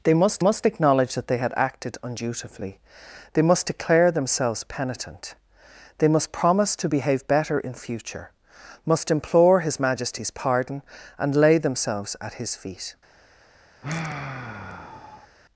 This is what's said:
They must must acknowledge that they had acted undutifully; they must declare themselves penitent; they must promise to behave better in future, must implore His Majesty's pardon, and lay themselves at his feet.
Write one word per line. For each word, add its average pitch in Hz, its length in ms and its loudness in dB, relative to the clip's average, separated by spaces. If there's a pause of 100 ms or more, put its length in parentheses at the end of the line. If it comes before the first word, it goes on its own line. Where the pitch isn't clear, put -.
They 160 120 4
must 180 280 2
must 208 260 0
acknowledge 139 500 2
that 123 120 -6
they 127 100 0
had 120 200 -2
acted 127 440 -4
undutifully; 113 760 -8 (540)
they 156 80 2
must 165 240 4
declare 170 440 2
themselves 131 540 -2
penitent; - 720 -10 (640)
they 156 100 4
must 156 240 2
promise 190 460 0
to 170 100 -4
behave 139 400 0
better 151 320 0
in 123 140 -8
future, - 580 -10 (540)
must 160 260 0
implore 175 480 6
His 156 220 -4
Majesty's 131 500 -4
pardon, 131 500 -2 (360)
and 139 180 -2
lay 156 220 6
themselves 123 640 -4
at - 140 -12
his - 200 -8
feet. - 400 -14 (2500)